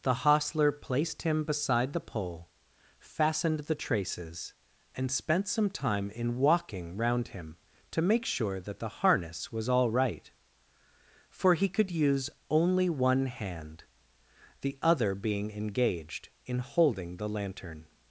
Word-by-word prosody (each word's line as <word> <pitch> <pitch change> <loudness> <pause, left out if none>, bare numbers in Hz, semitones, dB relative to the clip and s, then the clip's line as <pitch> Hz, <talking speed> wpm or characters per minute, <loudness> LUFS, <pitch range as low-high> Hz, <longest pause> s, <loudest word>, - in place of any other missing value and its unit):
The 125 +1 0
hostler 150 0 +5
placed 145 +2 -3
him 155 -2 +1
beside 145 -4 +1
the 170 - 0
pole, 90 - -7 0.5
fastened 155 0 0
the 155 +2 -1
traces, 90 - -4 0.4
and 130 0 -2
spent 165 +8 +1
some 210 -1 +1
time 105 - -2
in 120 +3 -3
walking 125 - +1
round 120 +1 0
him 85 -3 -11 0.3
to - - 0
make 220 +7 +3
sure 100 -5 -1
that 100 +2 -9
the - - -4
harness 85 0 +1
was 115 +1 -3
all 125 -2 +4
right; 125 0 0 1.0
for 185 -1 +4
he 195 +3 +1
could 195 0 +1
use 140 -4 +2 0.2
only 180 +4 +3
one 130 -3 +2
hand, 85 -10 -8 0.8
the 140 0 -3
other 130 -12 +3
being 105 +1 -2
engaged 105 -6 -2 0.2
in 125 0 -2
holding 125 - +1
the 105 +2 -4
lantern. 95 -6 -6
125 Hz, 140 wpm, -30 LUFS, 100-155 Hz, 1.0 s, hostler